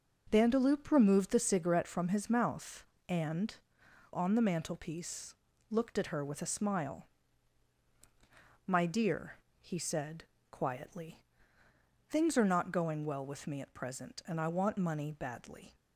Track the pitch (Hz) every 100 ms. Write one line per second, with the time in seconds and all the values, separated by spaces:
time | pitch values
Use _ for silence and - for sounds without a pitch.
0 | _ _ - 214 240 269 262 294 - 302
1 | 202 196 190 240 - 190 170 170 - -
2 | 175 202 - 240 190 156 - - - _
3 | - 175 156 160 220 - _ _ - -
4 | - - 180 226 220 165 - 170 - 160
5 | 170 - - - _ _ _ 220 233 -
6 | 185 151 143 143 165 - 208 196 135 -
7 | - _ _ _ _ _ _ _ _ _
8 | - _ _ - - _ - 180 175 190
9 | 214 151 - - _ _ - 175 - 160
10 | 147 160 - _ _ - 143 131 - 175
11 | 165 - _ _ _ _ _ _ _ _
12 | _ 302 330 262 202 180 185 175 165 151
13 | 151 139 139 143 - 139 - - 127 131
14 | 127 - - 165 160 175 202 208 175 151
15 | 147 151 131 117 - - - _ _